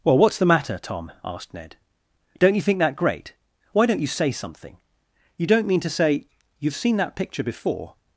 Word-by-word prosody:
"Well, 130 - +5
what's 220 - +5
the 185 - +2
matter, 165 -4 +3
Tom?" 85 -1 -9
asked - - -10
Ned. - - -15 0.6
"Don't 185 +2 +6
you 205 - +1
think 200 -1 +1
that 155 -5 +2
great? 175 +2 -2 0.4
Why 215 +2 +5
don't 230 -8 +1
you 145 - -1
say 150 +1 -1
something? - - -11 0.6
You 170 - -3
don't 220 -1 +4
mean 185 -2 +2
to 165 - -4
say 150 -3 +1 0.3
you've 150 -1 -3
seen 235 -3 0
that 195 - -2
picture 190 - -5
before?" - - -6
175 Hz, 200 wpm, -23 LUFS, 150-205 Hz, 0.6 s, Don't